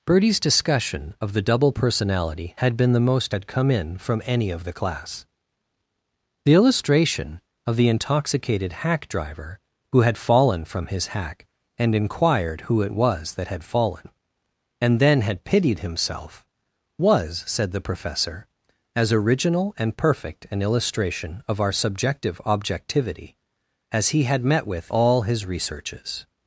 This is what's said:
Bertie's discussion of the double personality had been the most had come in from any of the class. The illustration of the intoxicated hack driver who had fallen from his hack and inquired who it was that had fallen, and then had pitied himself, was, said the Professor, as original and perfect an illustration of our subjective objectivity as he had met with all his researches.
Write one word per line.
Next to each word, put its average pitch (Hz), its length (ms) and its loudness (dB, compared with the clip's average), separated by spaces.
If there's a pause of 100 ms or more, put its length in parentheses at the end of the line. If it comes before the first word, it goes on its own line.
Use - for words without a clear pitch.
Bertie's 196 360 2
discussion 113 800 -2
of 104 120 -6
the 104 100 0
double 127 280 4
personality 87 840 -2
had 127 180 0
been 123 160 2
the 120 160 4
most 127 280 0
had 98 160 -6
come 131 220 0
in 90 280 -2
from 110 280 -2
any 120 240 0
of 85 140 -6
the 85 80 -8
class. - 540 -8 (1200)
The 143 80 8
illustration 143 880 2 (240)
of 113 100 0
the 120 140 6
intoxicated 110 840 0
hack - 380 -4
driver 76 500 -8 (320)
who 127 100 6
had 113 160 2
fallen 117 460 4
from 82 220 -6
his 92 220 -4
hack 82 380 -8 (320)
and 113 160 2
inquired 104 680 0
who 113 200 0
it 101 120 -2
was 98 400 0
that 90 140 -6
had 85 180 -8
fallen, 113 420 -2 (720)
and 120 220 4
then 143 180 6
had 101 240 -2
pitied 170 360 2
himself, - 680 -8 (520)
was, 120 480 2
said 95 280 -2
the 95 80 -4
Professor, 85 680 -6 (480)
as 117 160 2
original 151 680 2
and 110 200 -2
perfect - 520 -2
an 101 120 -2
illustration 104 840 -2
of 107 140 -4
our 98 140 0
subjective 110 720 -2
objectivity 104 880 -2 (560)
as 110 180 0
he 151 140 2
had 123 220 0
met 151 200 2
with 87 280 -6
all 120 340 4
his 104 220 -2
researches. - 840 -8 (220)